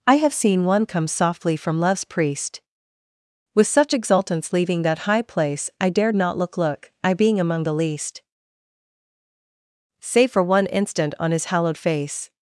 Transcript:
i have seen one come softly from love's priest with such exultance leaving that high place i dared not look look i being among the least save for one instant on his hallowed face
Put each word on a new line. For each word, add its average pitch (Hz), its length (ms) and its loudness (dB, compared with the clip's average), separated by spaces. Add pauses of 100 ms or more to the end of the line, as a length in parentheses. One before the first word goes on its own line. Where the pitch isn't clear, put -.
i 262 80 6
have 302 180 2
seen 185 320 2
one 202 220 2
come 160 200 -2
softly 170 480 -2
from 160 240 -4
love's 185 260 -2
priest - 540 -4 (920)
with 214 140 4
such 294 260 2
exultance 190 640 0
leaving 180 300 0
that 160 260 -2
high 220 120 0
place 147 560 -4
i - 120 0
dared 214 260 0
not 185 240 0
look 175 180 -4
look 156 360 -4 (100)
i 185 120 2
being 214 260 2
among 165 240 0
the 156 100 -2
least 156 480 -4 (1800)
save 247 320 2
for 190 100 2
one 190 240 2
instant 180 540 -2
on 165 100 0
his 165 140 -2
hallowed 170 320 0
face 147 540 -4 (160)